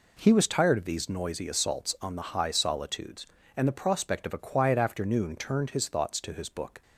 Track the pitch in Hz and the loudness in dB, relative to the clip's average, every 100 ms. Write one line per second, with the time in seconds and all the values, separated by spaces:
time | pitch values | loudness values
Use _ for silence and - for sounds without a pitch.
0 | _ - 208 220 - - 175 117 85 82 | _ 4 6 8 4 4 4 4 2 -4
1 | - 95 85 82 82 - - 69 - - | -4 -4 -4 -4 -4 -2 -2 -2 -6 -6
2 | 95 87 85 92 82 - - 73 71 - | -6 -6 -4 -2 0 0 0 -2 -4 -8
3 | - - - _ - - 139 135 185 190 | -10 -14 -18 _ -10 0 0 2 0 0
4 | - 92 - 85 - 135 135 120 117 - | 0 -4 -4 -8 -2 2 4 4 2 0
5 | 98 117 87 78 - 139 139 139 - - | 0 0 0 -6 -4 -4 -2 -4 -2 -2
6 | 73 - - 78 76 - 73 - _ | -2 -4 -8 -8 -8 -8 -10 -12 _